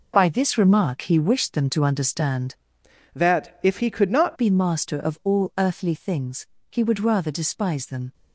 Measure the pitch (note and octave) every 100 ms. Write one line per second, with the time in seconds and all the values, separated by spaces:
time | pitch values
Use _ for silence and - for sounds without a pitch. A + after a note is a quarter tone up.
0 | _ G3+ F3+ A3+ C#4 - F#3+ G#3 E3+ B2
1 | - E3 D#3 C4 - - C#3 D#3+ C#3+ C#3
2 | C3 - D3 C3 B2+ - _ _ _ _
3 | _ C3+ E3+ F3 - _ F#3+ - A#3+ -
4 | F#3 B3+ F4 - A3+ F#3 F3+ D#3+ - C#3+
5 | D#3+ D3+ G3 G3+ G3 - F#3+ - F3 D#3+
6 | - D#3+ B2+ C3 - - _ - A3+ G#3
7 | A3 G#3+ D#3 D3 D#3+ - G3 D3 - B2+
8 | B2+ _ _